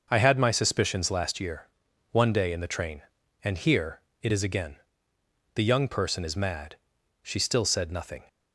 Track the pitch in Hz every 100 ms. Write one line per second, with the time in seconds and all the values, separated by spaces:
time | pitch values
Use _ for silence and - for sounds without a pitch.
0 | _ 117 131 131 123 104 110 - 104 98
1 | 87 92 85 - 90 78 - _ _ _
2 | _ 113 117 107 90 85 87 - 85 76
3 | - _ _ _ 107 92 165 120 80 -
4 | _ _ 117 104 98 95 78 73 _ _
5 | _ _ _ _ _ - 110 127 135 -
6 | 92 - 82 85 98 82 73 - _ _
7 | _ _ - 101 - 127 101 101 85 87
8 | - 67 - _ _